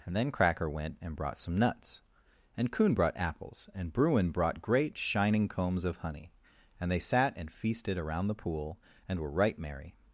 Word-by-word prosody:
And 90 Hz, -, -6 dB
then 120 Hz, +7 st, +1 dB
Cracker 85 Hz, -, +3 dB
went 75 Hz, +1 st, -6 dB
and 85 Hz, -4 st, -8 dB
brought -, -, -5 dB
some 85 Hz, +1 st, -2 dB
nuts, 120 Hz, +3 st, 0 dB, 0.6 s
and 120 Hz, +1 st, 0 dB
Coon 220 Hz, -1 st, +4 dB
brought 85 Hz, -7 st, +3 dB
apples, -, -, -6 dB
and 90 Hz, -4 st, -7 dB
Bruin 125 Hz, -, +4 dB
brought 80 Hz, 0 st, 0 dB
great 130 Hz, +7 st, +2 dB
shining 105 Hz, 0 st, +3 dB
combs 90 Hz, -1 st, -2 dB
of 90 Hz, -, -2 dB
honey, 80 Hz, 0 st, -9 dB, 0.5 s
and 90 Hz, -, -3 dB
they 90 Hz, -1 st, +1 dB
sat 130 Hz, +6 st, +5 dB
and 80 Hz, -3 st, -10 dB
feasted 110 Hz, -2 st, -2 dB
around 85 Hz, +3 st, -2 dB
the 105 Hz, -, -1 dB
pool, 80 Hz, -7 st, -6 dB, 0.3 s
and 95 Hz, -2 st, -3 dB
were 75 Hz, -2 st, -5 dB
right 100 Hz, +8 st, +2 dB
merry. 75 Hz, -4 st, -10 dB
90 Hz, 190 wpm, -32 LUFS, 80-110 Hz, 0.6 s, sat